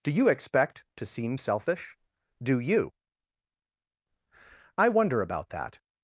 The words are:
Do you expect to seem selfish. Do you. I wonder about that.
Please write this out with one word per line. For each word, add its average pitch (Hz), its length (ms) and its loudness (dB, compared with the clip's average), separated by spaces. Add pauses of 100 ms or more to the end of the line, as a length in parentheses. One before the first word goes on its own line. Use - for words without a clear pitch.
Do 151 80 0
you 220 180 4
expect - 540 0 (140)
to 113 80 -8
seem 120 320 -4
selfish. 120 600 -4 (440)
Do 123 180 0
you. 131 300 0 (1900)
I 208 100 4
wonder 208 320 2
about 85 300 -4
that. 65 300 -10 (240)